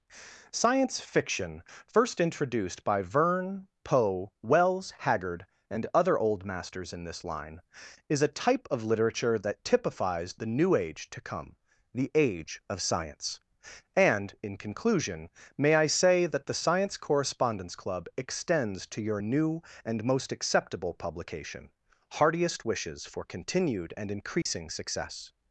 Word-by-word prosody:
Science 250 +1 +3
Fiction, 80 - -1 0.2
first 220 0 +3
introduced 125 - -1
by 100 -1 +2
Verne, 185 - +1 0.2
Poe, 95 - +2
Wells, 180 +10 +4
Haggard 90 0 -1 0.2
and 115 - -4
other 180 +3 +6
old 105 -4 +1
masters 90 -2 -8
in 85 - -10
this 85 0 -9
line, 80 -1 -8 0.5
is 150 -1 +3
a 150 -1 +2
type 250 +3 +2
of 135 -6 -1
literature 115 +1 +2
that 105 -1 -5
typifies 90 - 0
the 115 - -8
new 155 +11 +3
age 80 - -1
to - - -11
come - - -10 0.4
the 130 +3 -1
age 115 - +1
of - - -4
science. - - -2 0.5
And, 125 - +5
in 100 -2 -7
conclusion, 105 - -1 0.3
may 150 +3 +6
I 155 0 +7
say 180 +2 +6
that 140 -3 -3
the - - -3
Science 185 +4 +2
Correspondence 125 - 0
Club 90 -2 -6
extends 95 -4 -1
to 115 - -7
your 105 -1 -2
new 155 +10 0 0.2
and 115 -1 -3
most 130 +1 +1
acceptable - - 0
publication - - -9 0.4
heartiest 165 +3 +2
wishes - - -4
for - - -9
continued 130 - -2
and 105 0 -6
increasing 100 - -3
success. - - -6
120 Hz, 135 wpm, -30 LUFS, -, 0.5 s, I